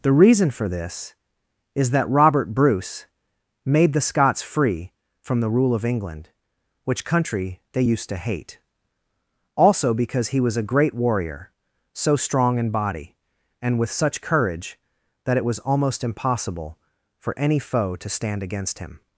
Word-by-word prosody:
The 135 - +3
reason 190 - +8
for 115 -4 -4
this 90 -2 -7 0.6
is 135 -3 +1
that 135 -3 +1
Robert 145 -4 +4
Bruce 135 -9 +1 0.6
made 150 +3 +4
the 150 - +1
Scots 135 0 +3
free 100 - -2 0.3
from 125 -2 -2
the 110 - -1
rule 125 +2 +2
of 115 +1 -4
England, 100 -10 -5 0.6
which 130 -1 -3
country 105 - -2
they 130 - +1
used 115 -3 +1
to 100 - -6
hate. 95 -5 -7 1.0
Also 165 - +5
because 120 0 -2
he 135 - -1
was 120 -3 +1
a 115 - -1
great 140 +8 +2
warrior, 105 -11 -3 0.4
so 150 - +1
strong 125 -3 +1
in 115 -1 -2
body 100 -8 -4 0.4
and 125 0 0
with 115 0 -1
such 150 -2 -1
courage 95 - -1 0.5
that 125 0 +1
it - - 0
was 120 -2 -2
almost 135 +1 -1
impossible 100 -9 -4 0.4
for - - -7
any 145 +2 +1
foe 110 -9 -3
to 105 - -11
stand 105 0 -4
against 95 0 -5
him. - - -14
120 Hz, 155 wpm, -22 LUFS, 105-140 Hz, 1.0 s, reason